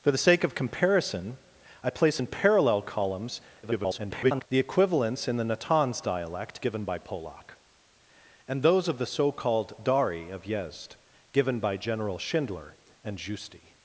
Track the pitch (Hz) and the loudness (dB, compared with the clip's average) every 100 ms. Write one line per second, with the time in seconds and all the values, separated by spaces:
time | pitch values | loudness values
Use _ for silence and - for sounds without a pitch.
0 | - 135 - 175 147 - 131 - 180 196 | 2 4 4 4 2 -2 -4 2 4 4
1 | - 92 95 131 _ _ - - 123 - | 2 -6 -6 -12 _ _ -20 -6 -4 2
2 | 160 147 123 - 202 214 135 104 101 - | 2 2 -4 2 4 6 4 2 0 -2
3 | 98 95 117 - - - 107 110 98 92 | -2 -2 -6 -12 -16 -18 -4 -2 -2 -4
4 | 104 - 131 135 - 131 131 - 190 165 | -8 0 2 2 0 0 2 2 4 4
5 | 113 127 - 120 113 110 - 160 131 117 | 0 -2 -2 -2 0 -2 2 2 2 -2
6 | 107 90 85 90 107 - 123 107 95 87 | -4 -4 -4 -8 -10 -4 -4 -4 -4 -6
7 | - 92 80 71 - - _ _ _ _ | -6 -10 -10 -16 -20 -20 _ _ _ _
8 | _ _ _ _ - 135 143 185 180 123 | _ _ _ _ -8 2 4 4 0 -2
9 | 123 - 143 - 123 113 104 - 113 135 | -4 0 -2 0 0 0 -2 -4 0 2
10 | 120 85 82 95 98 107 85 - - - | 2 -2 -8 -10 -4 -4 -4 -12 -18 -20
11 | _ _ _ 135 131 120 104 98 113 110 | _ _ _ 2 2 0 -2 -2 -4 -2
12 | 107 87 - 160 127 87 76 - _ _ | -2 -4 -2 -2 -2 -8 -12 -20 _ _
13 | 113 98 92 104 - 85 - _ | -10 -8 -8 -10 -12 -20 -20 _